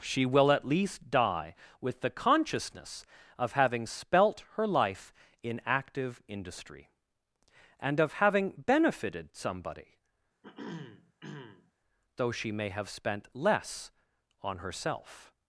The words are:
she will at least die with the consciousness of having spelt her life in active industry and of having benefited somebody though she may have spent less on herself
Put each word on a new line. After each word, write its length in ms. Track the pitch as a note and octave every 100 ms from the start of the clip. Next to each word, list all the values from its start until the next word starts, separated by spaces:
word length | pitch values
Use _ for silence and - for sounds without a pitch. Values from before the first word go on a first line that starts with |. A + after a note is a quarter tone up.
she 240 | - C3+
will 260 | B2+ C#3 C#3
at 140 | C#3+
least 440 | B2 D#3+ G3 - B2+
die 460 | C3 A2 E2+ D#2 - - _
with 220 | B2+ -
the 80 | B2
consciousness 960 | - A#3 D#4 D#4 A#2+ - E2+ D2 - - - - -
of 160 | A#2+
having 320 | C#3 C3 A#2
spelt 600 | A2+ - - F3+ G#3 - -
her 140 | - A3
life 460 | D#3+ G#2 F#2+ - _ - _
in 180 | A#2 A#2
active 560 | A#2 C3 - C#3+ C3 A#2+ -
industry 640 | G2+ F2+ - - C#2+ C#2+ _ _ _ _ _ _ _ _ _
and 200 | C3+ D3
of 140 | D#3
having 500 | - G#3 G3 G3 -
benefited 680 | - C#4+ D#4+ - G2+ E2+ D#2
somebody 640 | - A2+ F#2 F2 D#2 - _ _ _ _ _ - - A3+ E3 B2+ G2 _ _ D3+ D3 A#2 F#2 _ _ _ _ _ -
though 160 | B2
she 200 | A2+ A2+
may 160 | G#2 G#2
have 200 | G2 G#2
spent 400 | - A#2 G#2 -
less 580 | B2 F#3 E3 - - - _ _ _ _ _
on 160 | G2 F#2
herself 760 | F#2 - D#3+ A#2+ - - - _